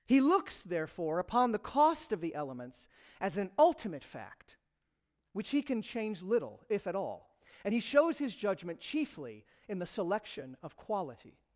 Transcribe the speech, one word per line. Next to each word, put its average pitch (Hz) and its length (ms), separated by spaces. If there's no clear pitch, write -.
He 262 160
looks 330 420
therefore 165 560
upon 233 320
the 208 80
cost 302 520
of 185 100
the 165 140
elements 127 520
as 185 180
an 196 200
ultimate 240 460
fact - 540
which 202 180
he 285 100
can 254 200
change 214 400
little, 180 460
if 202 180
at 180 100
all, 127 460
and 208 100
he 233 100
shows 311 360
his 262 180
judgment 175 440
chiefly 131 680
in 196 120
the 175 80
selection 175 760
of - 160
quality. 180 680